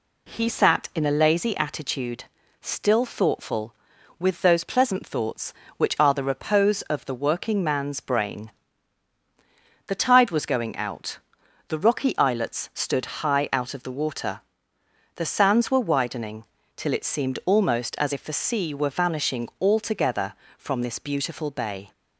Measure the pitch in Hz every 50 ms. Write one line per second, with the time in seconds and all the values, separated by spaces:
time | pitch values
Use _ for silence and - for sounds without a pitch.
0 | _ _ _ _ _ - - - 226 226 - - 214 175 160 - - - _ 165
1 | 151 147 143 151 156 156 165 170 - 233 190 - 151 143 - - 143 - - 139
2 | 123 120 120 - - _ _ _ _ _ _ _ - - - - - 202 214 226
3 | 233 - - - 202 156 - - - - 123 110 107 113 _ _ _ _ _ _
4 | - - - _ 175 185 170 - - 180 170 170 - - - 247 269 - 196 -
5 | - - - 127 110 110 - - - - - - - - - _ 156 - - -
6 | 151 143 139 139 131 135 135 _ - - 208 202 196 208 208 - - - 151 139
7 | - - 131 120 139 143 165 175 - - 214 202 180 156 147 143 139 143 143 -
8 | _ - 131 117 104 101 98 98 110 107 _ _ _ _ _ _ _ _ _ _
9 | _ _ _ _ _ _ _ _ _ _ _ _ _ _ _ _ _ - 190 -
10 | - 247 247 254 247 - 175 151 - - 139 120 117 113 - - 107 104 85 -
11 | - - - - _ _ _ _ _ _ _ _ _ _ 160 151 165 170 175 -
12 | - - - - 147 131 123 117 117 - - - - - _ - - - 143 127
13 | - - - - - 151 139 139 147 - - 127 123 - - 131 _ 127 127 135
14 | 151 156 147 - - 107 98 117 _ _ _ _ _ _ _ _ _ _ _ _
15 | _ _ _ - 165 - - - 202 190 208 233 226 - 262 262 226 170 151 135
16 | 123 120 - 120 113 107 107 110 113 _ _ _ _ _ _ - - 151 135 -
17 | - - - 151 135 131 127 - _ 175 202 214 202 147 120 117 120 - - -
18 | 151 135 143 131 - - 123 - - - 240 220 180 156 143 139 147 143 - -
19 | 180 175 165 151 - - 135 120 120 - _ _ 175 196 214 220 - - 220 -
20 | 160 131 117 107 98 98 - _ - - - _ _ - 135 123 123 123 - -
21 | _ 139 143 139 - - 151 - 156 147 135 - 117 107 101 98 101 - _ _
22 | _ _ _